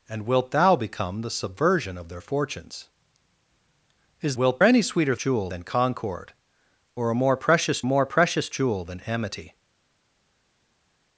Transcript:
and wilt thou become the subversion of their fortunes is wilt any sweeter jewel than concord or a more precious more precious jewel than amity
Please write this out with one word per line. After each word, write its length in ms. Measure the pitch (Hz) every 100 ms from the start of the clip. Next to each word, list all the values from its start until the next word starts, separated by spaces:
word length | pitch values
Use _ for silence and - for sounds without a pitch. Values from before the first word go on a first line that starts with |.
| -
and 160 | 110
wilt 260 | 107 131 127
thou 240 | 143 185
become 460 | 160 107 - 92 101
the 80 | 113
subversion 680 | - 95 92 160 185 101 90
of 120 | 85
their 120 | 87
fortunes 680 | - 139 143 - - - - _ _ _ _ _ _ _ _ _ _ _ _ _
is 140 | 156 123
wilt 260 | 127 127
any 180 | 208 247
sweeter 340 | 190 170 143 120
jewel 340 | 135 123 92
than 140 | 90
concord 720 | 87 123 127 123 107 85 - _ _ _ _ _ _
or 160 | - 117
a 40 |
more 220 | 117 135 127
precious 460 | - 160 - -
more 220 | 127 139 135
precious 440 | - 170 165 -
jewel 340 | - 131 98
than 160 | 87 90 -
amity 480 | 117 104 - 85 _ _ _ _ _ _ _ _ _ _ _ _ _ _ _ _